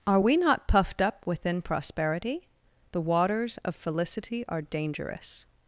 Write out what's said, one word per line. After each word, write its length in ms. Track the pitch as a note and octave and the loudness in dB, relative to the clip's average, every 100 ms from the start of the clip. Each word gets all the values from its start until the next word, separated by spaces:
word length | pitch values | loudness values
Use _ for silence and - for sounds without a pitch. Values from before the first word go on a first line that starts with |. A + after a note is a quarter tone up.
| - | 4
Are 120 | G3 | 4
we 200 | G3+ D#4+ | 6 4
not 320 | F4 C4 - | 4 2 4
puffed 320 | G3+ F#3 - | 4 4 0
up 260 | G3 - - | 0 0 -6
within 340 | E3+ F3 F3 | -4 -2 -4
prosperity? 840 | - D#3+ - - D#3 E3 A3+ D#4+ _ _ _ _ _ | -2 -4 -4 -2 -2 -2 -4 -6 _ _ _ _ _
The 80 | F3+ | -4
waters 580 | D#3+ E3+ F#3 G#3+ A#3 - | 0 2 2 0 -4 -4
of 100 | - | -6
felicity 720 | - E3 D#3+ F3 - - A#3 A#3+ | -6 -4 -2 -2 -4 -6 -8 -6
are 140 | E3 | -6
dangerous. 840 | D3+ D#3 D3+ C#3+ - - - - - _ | -4 -4 -4 -4 -8 -8 -10 -10 -12 _